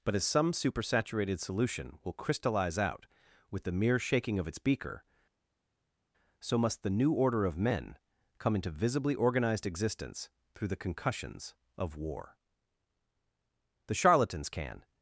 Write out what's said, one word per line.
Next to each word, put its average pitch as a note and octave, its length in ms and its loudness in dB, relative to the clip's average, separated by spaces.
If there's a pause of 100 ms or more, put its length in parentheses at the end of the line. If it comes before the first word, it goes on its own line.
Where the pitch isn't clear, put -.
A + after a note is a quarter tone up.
But G#2 120 0
as F#2+ 80 2
some D#3 280 2
supersaturated A2 880 0
solution F#2+ 640 -2
will F2+ 100 -6
crystallize G2+ 680 0
out - 260 -2 (460)
with F#2+ 120 -6
the F#2 80 -2
mere A2+ 280 2
shaking A#2 400 0
of E2 80 -2
its D#2+ 100 -8
beaker, - 460 -2 (1400)
so - 180 0
must A#2 240 2
the G2+ 80 0
new B2+ 220 4
order A#2 320 4
of E2+ 140 0
men F2 400 0 (400)
come A2 180 2
into F#2 140 -2
visibly B2 440 0
organized A#2+ 520 2
existence F2 640 -6 (240)
through G#2+ 140 -4
the F2+ 80 -2
concussions - 800 -6 (200)
of D#2 200 -4
war. D2+ 420 -8 (1500)
The A2 60 -2
charlatans B2 560 4
can A#1+ 380 -8 (140)